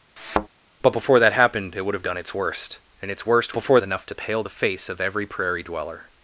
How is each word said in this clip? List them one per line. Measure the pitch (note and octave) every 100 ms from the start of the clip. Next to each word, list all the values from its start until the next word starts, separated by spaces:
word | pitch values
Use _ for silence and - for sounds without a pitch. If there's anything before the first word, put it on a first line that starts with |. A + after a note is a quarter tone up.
| _ - - G#2 - _ _ _
But | B2+
before | A2+ - B2+
that | A2+
happened | A2 A#2+ A2 F#2+ F#2+
it | F#2+
would |
have | G2
done | F2+ F2+
its | -
worst | G2 F2 - - - _ _
and | G2
its | G2 A2
worst | A#2 -
before | A#2 - B2+
enough | G2 F#2+ -
to |
pale | - - A2
the | G2+
face | - A2+ F#2 -
of | F2+
every | F#2+ G2+ G2+
prairie | - F2+ F2
dweller. | E2 E2 D#2 E2+ - _